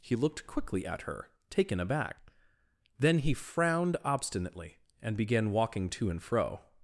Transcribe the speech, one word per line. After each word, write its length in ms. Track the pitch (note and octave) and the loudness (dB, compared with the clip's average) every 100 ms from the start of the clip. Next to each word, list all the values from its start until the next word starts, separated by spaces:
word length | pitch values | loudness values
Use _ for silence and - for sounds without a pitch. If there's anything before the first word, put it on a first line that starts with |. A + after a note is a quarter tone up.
He 140 | - | 0
looked 320 | A#2 D3+ - - | 2 2 -2 -6
quickly 380 | - - F#2+ | -4 -2 -4
at 180 | - E2+ | -4 -6
her, 260 | - - - _ _ | -6 -10 -12 _ _
taken 280 | - G3 F#2 | 0 2 0
aback. 520 | F2+ D3 A2 - - _ _ _ _ _ _ - | 0 -2 -4 -8 -20 _ _ _ _ _ _ 2
Then 220 | D3 E3 | 4 4
he 140 | C3+ | 2
frowned 640 | - - - E3+ E3 F3 E3+ | 0 -2 2 2 4 2 0
obstinately, 760 | C#3+ C#3 - G2 F2+ F2 E2 - _ _ | 0 -2 -2 -4 -4 -8 -14 -16 _ _
and 140 | A2+ G#2+ | -4 -2
began 340 | G#2+ A#2 G#2+ | 2 2 4
walking 380 | G#2 A2+ G2+ F#2 | 2 2 0 -4
to 200 | - G2 | -2 -2
and 140 | E2 | -2
fro. 380 | - A#2 C#2+ - - _ | 0 0 0 -4 -16 _